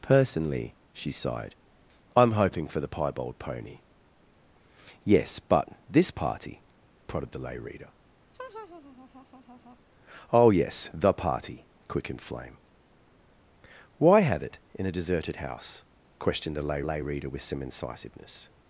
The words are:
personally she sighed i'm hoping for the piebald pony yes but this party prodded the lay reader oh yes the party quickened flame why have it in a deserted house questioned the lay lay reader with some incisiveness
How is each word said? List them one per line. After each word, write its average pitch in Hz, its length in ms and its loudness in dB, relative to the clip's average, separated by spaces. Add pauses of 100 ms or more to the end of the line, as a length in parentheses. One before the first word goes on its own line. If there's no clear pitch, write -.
personally 80 720 2 (160)
she - 200 -8
sighed 58 440 -6 (600)
i'm 120 160 8
hoping 92 360 0
for 82 120 -4
the 71 100 -4
piebald 64 480 -4
pony 58 420 -10 (1200)
yes - 360 4
but - 300 2 (180)
this - 240 4
party - 520 -8 (440)
prodded 67 240 -6
the 67 80 -12
lay 64 180 -10
reader - 340 -14 (2500)
oh 120 200 10
yes - 440 2
the 87 200 4
party 64 520 -4 (220)
quickened 64 340 -6
flame 60 360 -12 (1400)
why 180 220 8
have 107 220 2
it - 180 -12 (140)
in 95 120 -6
a 92 60 -2
deserted 82 460 -2
house - 460 -10 (340)
questioned 80 380 -2
the 73 100 -4
lay 73 200 -4
lay 78 140 -4
reader 71 300 -6
with 71 120 -8
some 69 200 -6
incisiveness - 880 -10 (200)